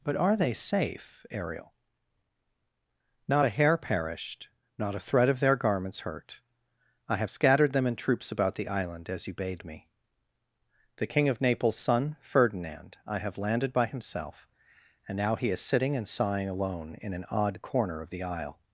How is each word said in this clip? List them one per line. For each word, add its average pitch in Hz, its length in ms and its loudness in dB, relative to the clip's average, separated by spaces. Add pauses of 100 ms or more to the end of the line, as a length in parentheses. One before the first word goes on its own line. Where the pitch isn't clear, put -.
"But 143 120 -2
are 196 200 2
they 151 180 0
safe, - 760 -2
Ariel?" 85 440 -6 (1500)
"Not 147 180 6
a 131 60 4
hair 151 280 4
perished, - 720 -4 (280)
not 101 180 -2
a 95 100 -6
thread 127 240 4
of 127 120 0
their 135 160 4
garments 95 440 0
hurt. - 400 -10 (680)
I 113 60 2
have 101 160 -2
scattered 135 440 4
them 131 140 2
in 117 80 0
troops - 360 -2
about 98 240 0
the 92 120 -6
island, 87 420 -4
as 95 180 -6
you 92 80 -8
bade 92 280 -6
me. 80 260 -14 (1080)
The - 100 -2
King 147 220 2
of 123 120 -2
Naples' 123 380 2
son, 135 420 2
Ferdinand, 98 760 0 (100)
I 104 120 -4
have 101 180 -6
landed 113 360 0
by 120 140 2
himself, - 600 -6 (600)
and 98 100 -4
now 104 180 0
he 110 160 -2
is 92 100 0
sitting 135 340 2
and 113 140 -2
sighing 101 400 0
alone 92 460 -4
in 104 180 -8
an 90 180 -6
odd 104 300 0
corner 90 400 -2
of 82 80 -10
the 92 140 -8
isle." 85 380 -6 (120)